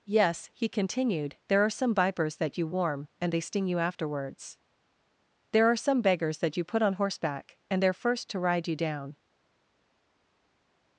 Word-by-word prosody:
"Yes," 200 -5 +2
he 230 - -1
continued, 195 - -1
"there 200 +1 +5
are 210 - +4
some 240 +2 0
vipers 180 -6 +1
that 155 -4 -3
you 170 -2 0
warm, 160 -5 -2
and 175 0 -1
they 165 - +1
sting 190 +4 -2
you 175 -1 0
afterwards. 150 -5 -4 0.9
There 225 +1 +6
are 235 - +5
some 265 +2 +2
beggars 170 -6 +2
that 160 -3 -1
you 175 - +1
put 200 +7 -1
on 205 -3 +4
horseback, 180 -7 -3
and 190 -1 +1
they're 185 -1 +5
first 240 +5 -2
to 195 - -4
ride 175 -1 +1
you 165 - -1
down. 150 -3 -4
180 Hz, 170 wpm, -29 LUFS, 160-205 Hz, 0.9 s, There